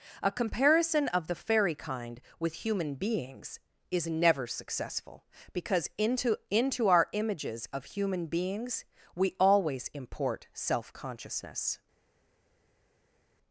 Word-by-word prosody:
A 195 - +3
comparison 295 +7 +4
of 180 -3 0
the 175 - -1
fairy 200 -2 +2
kind 120 -3 -7 0.2
with 165 +3 -3
human 175 -10 -1
beings 165 - -4 0.3
is 175 -2 0
never 160 -5 +4
successful, - - -5 0.3
because 180 -1 0
into 235 +2 +2
into 240 +1 +3
our 175 -3 +7
images 180 - -3
of 135 -1 -5
human 190 -4 -2
beings 195 +9 -2 0.3
we 185 +1 +1
always 185 -9 +4
import 135 -4 -5
self - - -2
consciousness. - - -4
185 Hz, 110 wpm, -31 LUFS, 160-220 Hz, 0.3 s, our